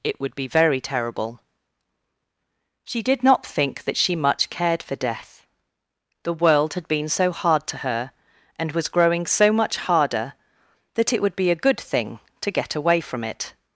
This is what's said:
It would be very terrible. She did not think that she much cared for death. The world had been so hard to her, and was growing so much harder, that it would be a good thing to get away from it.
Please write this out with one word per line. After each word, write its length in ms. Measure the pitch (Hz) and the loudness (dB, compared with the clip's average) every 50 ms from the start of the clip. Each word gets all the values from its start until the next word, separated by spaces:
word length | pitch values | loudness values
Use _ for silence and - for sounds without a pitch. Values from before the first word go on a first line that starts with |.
| - | -2
It 160 | 165 - _ | -4 -4 _
would 160 | 135 131 _ | -6 -6 _
be 120 | - 135 | -6 -8
very 340 | 127 - 160 165 160 139 131 | 0 2 4 4 4 2 -2
terrible. 600 | - - 143 127 120 120 - - 110 113 123 - _ _ _ _ _ _ _ _ _ _ _ _ _ _ _ _ _ _ _ _ _ _ _ _ _ _ _ _ _ | -4 -4 -4 -4 -4 -4 -4 -4 -6 -6 -6 -14 _ _ _ _ _ _ _ _ _ _ _ _ _ _ _ _ _ _ _ _ _ _ _ _ _ _ _ _ _
She 180 | - - 233 | -6 -6 -4
did 220 | 202 254 269 262 254 | 0 0 0 4 6
not 220 | 262 254 - - | 4 4 4 2
think 380 | - - - 143 139 127 - - | -6 -2 -2 -2 -2 -4 -6 -6
that 140 | - 143 | -6 -2
she 180 | - - - 175 | -2 -2 -2 -2
much 340 | 165 147 143 - - - - | 0 0 0 2 0 -4 -6
cared 320 | - - 175 170 165 165 | -2 -2 0 0 0 -2
for 140 | - - 139 | -4 -8 -6
death. 500 | 120 - 120 113 - - - - - _ _ _ _ _ _ _ _ _ _ _ _ _ _ _ _ _ | -2 -2 -4 -4 -6 -10 -18 -20 -20 _ _ _ _ _ _ _ _ _ _ _ _ _ _ _ _ _
The 100 | 170 170 | -6 -2
world 400 | 160 170 165 151 147 151 156 - | 2 4 4 6 4 2 0 -4
had 140 | 180 160 | -8 -4
been 200 | _ 160 151 151 | _ -2 -2 -2
so 240 | 156 - - 185 185 | -4 0 0 0 0
hard 360 | 170 - - 170 160 147 - | 0 0 2 2 2 2 0
to 100 | - - | -6 -10
her, 340 | 127 - 131 117 117 123 135 _ _ _ _ _ _ _ _ _ | -6 -4 -4 -4 -4 -4 -8 _ _ _ _ _ _ _ _ _
and 140 | - 160 160 | -6 -6 -2
was 180 | 147 170 156 - | -2 -4 -4 0
growing 360 | - 175 170 170 170 170 175 | 2 4 4 4 4 0 -2
so 260 | - - - 208 208 | -4 2 4 4 4
much 260 | 214 220 220 - - | 4 2 0 0 -2
harder, 560 | - - - 175 160 147 135 - 110 113 139 - _ _ _ _ _ _ _ _ _ _ _ _ | -6 -2 2 2 2 2 2 0 -4 -4 -6 -10 _ _ _ _ _ _ _ _ _ _ _ _
that 180 | - 226 - 254 | -2 0 0 0
it 80 | - | 0
would 140 | 202 196 - | 0 -2 0
be 140 | - 185 180 | 0 0 0
a 60 | 175 | 0
good 240 | 165 - 269 262 - | 2 2 0 0 0
thing 400 | - - - 127 110 107 113 107 _ _ _ _ | -4 -2 -2 -2 -2 -4 -10 -14 _ _ _ _
to 100 | - 202 | -8 -4
get 240 | 196 - - - - | -2 -2 -4 -2 -6
away 260 | 151 147 170 170 170 | -2 2 2 2 2
from 220 | 160 - - 120 113 | 0 -4 -8 -6 -6
it. 300 | 113 - _ - - - _ _ _ _ | -6 -8 _ -10 -12 -12 _ _ _ _